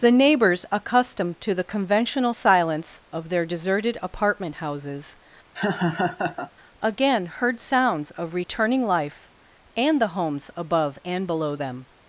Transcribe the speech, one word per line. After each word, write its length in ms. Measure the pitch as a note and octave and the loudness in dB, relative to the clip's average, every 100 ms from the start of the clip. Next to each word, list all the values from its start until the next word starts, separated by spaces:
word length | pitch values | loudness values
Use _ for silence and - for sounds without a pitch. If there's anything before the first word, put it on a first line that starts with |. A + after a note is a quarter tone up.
The 100 | A#3+ | 6
neighbors 540 | B3 C#4 D4+ G#3 F3+ - | 8 6 6 4 2 -2
accustomed 680 | G#3 - B3 B3 - F3 E3 | -6 2 2 2 -4 -4 -4
to 120 | - | -4
the 100 | F#3 | -2
conventional 720 | F3+ G#3+ F#3 G#3 A#3 C#4 B3 | -2 -4 2 2 2 0 -2
silence 680 | A#3 A3 F#3 E3 D#3 E3 - _ | 2 4 6 4 -2 -6 -18 _
of 160 | D#3+ D#3+ | -10 -2
their 180 | F3 | -2
deserted 520 | E3 E3+ F3+ G3 A3+ A3+ | -2 -4 0 0 0 -4
apartment 540 | F#3 - G#3 - F3+ | -8 0 0 0 -6
houses, 600 | - D#3 C#3+ C#3+ C#3+ - - _ - _ - G#3 E3+ F3 D#3+ F3+ - E3+ - B2+ - - _ | -6 -6 -6 -8 -10 -12 -18 _ -20 _ -4 -4 0 -2 0 -2 -2 -6 -6 -12 -16 -20 _
again 440 | A3 G#3+ C4+ A#3+ F3 | -4 0 2 2 -2
heard 340 | - B3 A#3 | -2 -2 -2
sounds 500 | - B3+ B3+ E3 D3 | -2 2 2 0 -6
of 240 | - E3 | -8 -6
returning 500 | F3 F3 - A3 C4 | -4 -4 -2 0 2
life 460 | A3+ F3 D3 - - _ _ _ _ - | 2 0 0 -8 -20 _ _ _ _ -2
and 240 | C#4 D4+ | 2 2
the 80 | G#3+ | 0
homes 420 | F3+ E3 C#3+ - - | 0 -2 -4 -8 -10
above 420 | D#3+ E3 D3 C#3 | 0 0 0 -4
and 200 | F3+ F3+ | -6 -4
below 300 | F#3 D#3+ D3+ | -2 -2 -2
them. 320 | C#3+ C#3 B2+ C3 _ | -4 -6 -8 -14 _